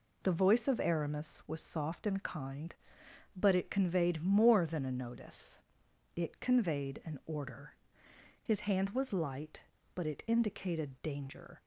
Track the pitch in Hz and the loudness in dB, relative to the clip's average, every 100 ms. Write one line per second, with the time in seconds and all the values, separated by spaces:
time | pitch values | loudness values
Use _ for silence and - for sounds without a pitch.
0 | _ _ 190 170 190 233 - 240 175 160 | _ _ 0 4 6 6 2 0 0 0
1 | 147 147 160 - - 160 - 165 147 170 | 0 -4 -6 -12 -8 -8 -4 -4 -4 -4
2 | 208 196 - 160 135 135 160 - - - | -4 -4 -4 -6 -6 -6 -10 -12 -20 -20
3 | - - - 185 202 180 - 202 185 175 | -20 -20 -16 2 4 4 0 0 2 2
4 | 175 160 175 202 226 214 165 156 135 127 | 2 2 2 6 6 6 4 -2 -2 -2
5 | 123 123 - - - - _ _ _ _ | -4 -8 -12 -12 -14 -16 _ _ _ _
6 | _ - 170 - - 247 175 143 139 139 | _ -4 -4 -4 2 2 4 0 -2 -6
7 | - 156 - 151 135 117 147 _ _ _ | -8 -8 -4 -4 -4 -8 -14 _ _ _
8 | - - - _ - 214 202 190 196 226 | -20 -20 -20 _ -2 0 2 2 2 0
9 | 269 190 151 131 151 - - _ _ - | 0 0 0 -4 -8 -12 -20 _ _ -4
10 | 156 147 - 233 220 - 190 160 147 131 | -4 -4 2 2 2 -2 -2 -2 -2 -4
11 | 160 143 135 - - - | -6 -4 -6 -10 -14 -18